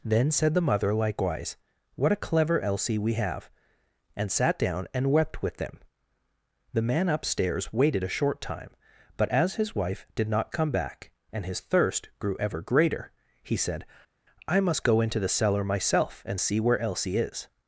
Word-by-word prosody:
Then 115 +6 +3
said 155 +1 +3
the 180 - +4
mother 105 - +2
likewise, 105 -6 -2 0.4
"What 145 +4 +2
a 205 - 0
clever 165 +1 +2
Elsie 100 +2 -1
we 110 +2 0
have!" 105 -8 -3 0.6
and 105 -1 -3
sat - - +3
down 90 - -2
and 135 +2 +1
wept 155 +1 +2
with - - -3
them. - - -7 0.9
The 115 - +2
man 125 +11 +1
upstairs 150 - 0
waited 130 -4 +2
a 95 +7 -2
short 140 -1 0
time, - - -8 0.5
but - - +2
as 180 +3 +2
his 215 - -2
wife 95 -1 -3
did 110 -1 -1
not 110 0 -1
come 160 -3 0
back 80 -9 -4 0.2
and 105 -5 -5
his 95 0 -3
thirst - - +1
grew 100 -2 -3
ever 100 -6 -3
greater, - - +2 0.3
he - - -2
said, - - -2 0.6
"I 195 +4 +4
must 175 -5 +1
go 115 -2 +5
into 115 0 0
the 95 -3 -1
cellar 100 -2 +2
myself 100 -1 +1
and 100 - -3
see 105 +3 +1
where 120 +2 +3
Elsie - - -2
is." - - -2
110 Hz, 180 wpm, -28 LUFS, 100-150 Hz, 0.9 s, go